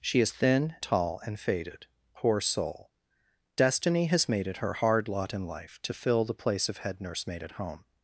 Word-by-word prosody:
She 130 Hz, -, +3 dB
is 115 Hz, -, +4 dB
thin 135 Hz, +5 st, +3 dB
tall 85 Hz, -2 st, 0 dB
and 105 Hz, -2 st, -6 dB
faded 85 Hz, -4 st, -4 dB, 0.3 s
poor 110 Hz, -3 st, +4 dB
soul. -, -, -1 dB, 0.6 s
Destiny 170 Hz, +7 st, +4 dB
has 170 Hz, 0 st, +4 dB
made 100 Hz, -5 st, 0 dB
it 95 Hz, -1 st, -5 dB
her 105 Hz, -2 st, -3 dB
hard 110 Hz, 0 st, +3 dB
lot 100 Hz, -2 st, -3 dB
in 100 Hz, -3 st, -5 dB
life 80 Hz, -1 st, -11 dB
to -, -, -3 dB
fill 115 Hz, -2 st, +2 dB
the -, -, -3 dB
place 100 Hz, -3 st, 0 dB
of -, -, -6 dB
head 95 Hz, -1 st, -6 dB
nursemaid 85 Hz, -1 st, -6 dB
at 80 Hz, -, -10 dB
home. -, -, -9 dB
105 Hz, 195 wpm, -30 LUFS, 95-125 Hz, 0.6 s, is